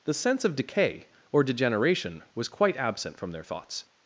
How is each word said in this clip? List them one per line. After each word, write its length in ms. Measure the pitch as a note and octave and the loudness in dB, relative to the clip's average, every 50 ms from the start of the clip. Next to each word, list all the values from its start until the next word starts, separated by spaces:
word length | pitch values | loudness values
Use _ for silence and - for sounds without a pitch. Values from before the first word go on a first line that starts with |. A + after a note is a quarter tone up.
| _ | _
The 100 | D#3 D3+ | -4 -4
sense 280 | - - B3 C4+ C4 - | -2 0 0 0 2 0
of 120 | G#3 D3 | 0 0
decay 540 | C3 - - - G#3 F#3 A#2 - - - _ _ _ _ _ | 0 -6 -2 2 2 2 2 0 -6 -16 _ _ _ _ _
or 120 | - D3 C#3 | 4 4 4
degeneration 800 | C3 B2+ A#2+ C3 A#2+ A#2 G#2 A#2 E3 F3+ - - F2+ E2+ D#2+ - _ _ | 4 2 2 2 2 4 4 4 2 2 0 -2 -8 -10 -10 -16 _ _
was 160 | A2+ A#2 | -6 -6
quite 300 | - - - G#3 G3+ F3 | -6 0 2 2 2 2
absent 400 | C3 C3 A2+ G#2 - - E2+ D2+ | 0 -2 -4 -4 -4 -8 -10 -8
from 160 | - G2+ F2+ | -8 -8 -8
their 140 | E2 D#2+ D#2+ | -8 -10 -8
thoughts. 440 | - F2+ F2+ - _ - - - _ _ _ _ | -8 -8 -8 -8 _ -12 -12 -12 _ _ _ _